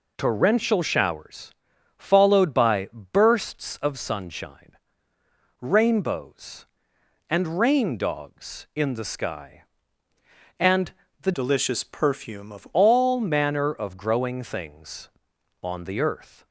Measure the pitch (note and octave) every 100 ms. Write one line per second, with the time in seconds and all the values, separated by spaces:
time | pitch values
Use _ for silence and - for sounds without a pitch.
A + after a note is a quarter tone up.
0 | _ - C3 G#2+ F3+ A#3 - G3 E3 C#3+
1 | F#2+ D#2 - - - _ _ _ _ _
2 | - G3 G3 G3+ F3+ C3 A#2 G#2 G2 A2+
3 | F#2+ G3 A3 A3+ - - - - D3 C3+
4 | - G#2 F2+ - D#2 C#2+ - _ _ _
5 | _ _ _ _ _ _ B2 G3+ A#3 A3+
6 | C3+ E2+ C#2 _ - - - _ _ _
7 | _ _ _ E3+ E3+ E3+ B3 D4 G#3 A2
8 | F#2+ D2 C#2+ _ - - - D3 C#3+ A2+
9 | G#2 - F#2+ D2+ C#2 C#2+ _ _ _ _
10 | _ _ _ _ - _ F#3 F#3 F#3 _
11 | _ _ D#3+ F3 B2+ C#3 - A#2+ - -
12 | D3 C3 - G2+ G#2 G2+ - E3 G#3 B3
13 | B3+ B3+ G#3 D3 D3 D3 C#3+ - G#2 F#2
14 | G#2 A#2 B2+ B2+ B2 G#2 D#2+ D2+ D#2+ -
15 | - _ _ _ _ _ F2+ F2+ F2 G2+
16 | D3+ E2+ - - _